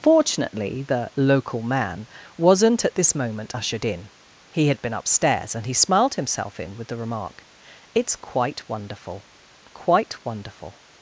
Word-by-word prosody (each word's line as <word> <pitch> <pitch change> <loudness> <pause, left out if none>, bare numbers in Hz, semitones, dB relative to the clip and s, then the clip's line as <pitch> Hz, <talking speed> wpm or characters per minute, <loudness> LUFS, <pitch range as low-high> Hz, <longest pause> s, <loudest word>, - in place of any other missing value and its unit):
Fortunately 305 - +2
the 130 -4 -3
"local 135 -3 +2
man" 115 -5 -3 0.3
wasn't 195 +7 +5
at - - 0
this 180 -3 +5
moment 115 -5 -5
ushered 115 -1 -4
in. 105 -2 -5 0.4
He 155 -2 +2
had 140 - +1
been 120 -2 -5
upstairs 105 +2 +2
and 115 0 -8
he 130 - -4
smiled 195 - +5
himself 110 -6 -4
in 100 - -10
with 115 0 -12
the 120 - -7
remark: 115 -2 -8 0.5
"It's - - +1
quite - - -4
wonderful, 105 -2 -10 0.5
quite - - +1
wonderful." 110 -3 -11
120 Hz, 145 wpm, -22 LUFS, 110-145 Hz, 0.5 s, wasn't